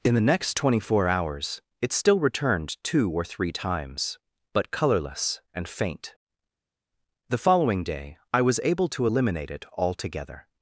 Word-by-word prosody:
In 120 -2 +4
the 120 +6 +5
next 185 - -1
twenty 130 -6 +3
four 105 -4 +2
hours, 80 -6 -1 0.2
it 120 - -1
still 200 -1 +5
returned 125 - 0
two - - +2
or 85 +2 -1
three 85 0 -4
times, 75 -9 -3 0.4
but - - +1
colorless - - 0
and - - -7
faint. - - -5 1.1
The 125 - +1
following 120 - +4
day 70 0 -8
I 125 - +5
was 125 -2 +4
able 180 +1 +2
to 130 -6 -1
eliminate 110 - +1
it - - -10
altogether. 90 0 -5
110 Hz, 155 wpm, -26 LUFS, 85-130 Hz, 1.1 s, the